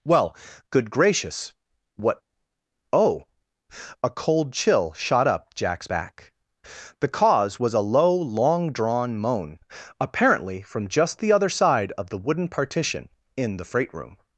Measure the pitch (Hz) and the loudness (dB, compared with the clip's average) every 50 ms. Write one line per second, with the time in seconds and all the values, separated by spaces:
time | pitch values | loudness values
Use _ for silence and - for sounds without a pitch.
0 | _ 143 170 151 101 82 - - - - - - _ _ - 135 117 107 110 123 | _ 4 4 4 4 2 -4 -14 -20 -20 -20 -20 _ _ 0 0 0 2 0 2
1 | 170 208 185 - - 85 - - - - _ _ _ _ _ _ _ _ _ - | 2 4 2 0 -4 -6 -10 -10 -12 -14 _ _ _ _ _ _ _ _ _ -2
2 | 104 113 - - _ _ _ _ _ _ _ _ _ _ _ _ _ _ - 160 | -2 -2 -2 -2 _ _ _ _ _ _ _ _ _ _ _ _ _ _ 2 2
3 | 220 185 - - - _ _ _ _ _ _ _ _ _ - - - - - _ | 2 2 0 -2 -8 _ _ _ _ _ _ _ _ _ -20 -20 -20 -20 -8 _
4 | - 123 - - - - 160 160 156 135 123 - - 220 180 110 87 80 - - | -4 -4 -4 -2 0 2 2 2 0 -2 -4 0 2 4 4 4 2 0 -6 -8
5 | - - 139 120 135 139 98 82 _ _ _ - 107 90 87 - - - 92 85 | -2 2 2 4 4 4 2 0 _ _ _ -4 -2 -2 -2 -4 -6 -4 -4 -4
6 | 85 - _ - - _ _ _ _ _ _ _ _ - - - - - _ _ | -4 -6 _ -20 -20 _ _ _ _ _ _ _ _ -20 -20 -20 -20 -20 _ _
7 | - 117 - - 214 226 180 113 101 101 - - 120 120 110 110 101 104 113 139 | -4 -4 2 2 4 4 6 4 2 0 -2 -2 -2 0 2 0 0 2 2 4
8 | 165 180 180 185 170 123 107 107 120 147 165 175 175 160 131 - 110 113 117 123 | 4 4 2 0 -2 -2 -2 0 2 2 2 0 -2 -4 -2 -2 -2 0 0 -2
9 | 123 123 117 104 104 120 127 104 85 73 78 - _ _ - - - - - _ | -2 -4 -4 -4 -2 -2 -2 -2 -4 -8 -12 -18 _ _ -20 -20 -20 -20 -8 _
10 | 135 135 - - 240 262 - - 85 95 92 95 98 - - 113 104 98 - 147 | -8 -6 -2 0 2 2 2 0 -2 -8 -10 -10 -12 -8 -8 -8 -6 -2 2 2
11 | 165 165 - _ 220 214 208 202 196 185 - - 196 185 139 117 101 92 - - | 2 2 0 _ 2 2 4 4 2 0 0 2 2 4 4 2 0 -2 -6 -8
12 | 101 90 110 95 95 135 156 170 180 170 - - 139 - - 170 147 - - 80 | -8 -8 -8 -6 -2 -2 -2 -2 -4 -4 -2 -4 -4 -2 -2 -4 -4 -2 -6 -8
13 | - - _ _ _ _ _ - 127 110 98 87 87 - - 123 135 - - 82 | -10 -12 _ _ _ _ _ -4 -4 -4 -4 -6 -10 -4 -2 -2 -2 -2 -6 -12
14 | 62 60 - _ _ _ _ | -12 -14 -16 _ _ _ _